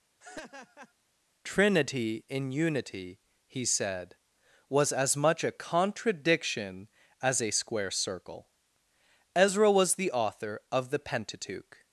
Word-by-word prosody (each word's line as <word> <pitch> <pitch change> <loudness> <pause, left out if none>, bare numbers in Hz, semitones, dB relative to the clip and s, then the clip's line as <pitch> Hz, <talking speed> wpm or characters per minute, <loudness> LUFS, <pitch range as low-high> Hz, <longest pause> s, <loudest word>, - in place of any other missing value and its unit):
Trinity 135 - +1
in 135 0 -5
unity, 120 - -4 0.3
he 130 -3 -7
said, 90 -5 -1 0.5
was 145 +2 +3
as 135 +1 +2
much 160 +3 +2
a - - 0
contradiction 165 - -1 0.3
as 130 0 +2
a 110 -2 -2
square - - -1
circle. - - -5 0.9
Ezra 200 +3 +6
was 190 -2 +5
the 190 -1 -2
author 110 -2 -4
of 130 0 -2
the 145 - -1
Pentateuch. 110 - -9
135 Hz, 105 wpm, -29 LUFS, 110-170 Hz, 0.9 s, Ezra